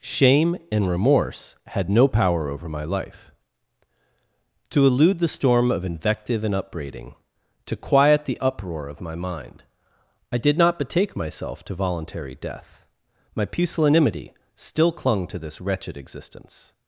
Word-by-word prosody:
"Shame 150 +6 +4
and 105 -3 +1
remorse 115 +11 +1
had - - -3
no 120 +7 +6
power 90 - +1
over 70 +3 -7
my 75 -1 -6
life. 95 +4 -6 1.4
To 140 -2 +5
elude 155 +8 +4
the 170 - +2
storm 125 -5 +3
of 90 - -2
invective 105 +6 -2
and 105 -2 0
upbraiding, 85 -8 -7 0.5
to - - -4
quiet 150 +2 +4
the 130 - -4
uproar 90 - -3
of 70 - -13
my 80 -2 -7
mind, 85 -6 -8 0.7
I 120 - 0
did 145 +5 +2
not 170 0 +4
betake 190 +4 -1
myself 80 - -6
to - - -7
voluntary 85 -6 -4
death. - - -12 0.5
My 105 - 0
pusillanimity 155 - +2 0.2
still 165 +2 +2
clung 115 - -1
to - - -8
this 80 -2 -8
wretched 95 -4 -5
existence. 70 - -11
105 Hz, 140 wpm, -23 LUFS, 85-140 Hz, 1.4 s, no